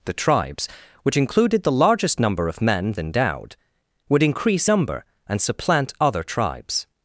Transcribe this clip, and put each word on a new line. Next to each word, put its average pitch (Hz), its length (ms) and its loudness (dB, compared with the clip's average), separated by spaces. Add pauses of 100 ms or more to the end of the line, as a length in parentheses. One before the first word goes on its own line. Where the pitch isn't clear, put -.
The 95 80 -6
tribes, 85 540 -2 (360)
which 139 140 0
included 208 460 2
the 151 80 2
largest 175 480 2
number 98 280 0
of 80 140 -6
men 107 380 0
endowed, 80 580 -4 (520)
would 143 140 6
increase 175 460 2
number 143 380 0 (220)
and 101 140 -2
supplant 143 600 -2
other 104 220 0
tribes. - 640 -6 (180)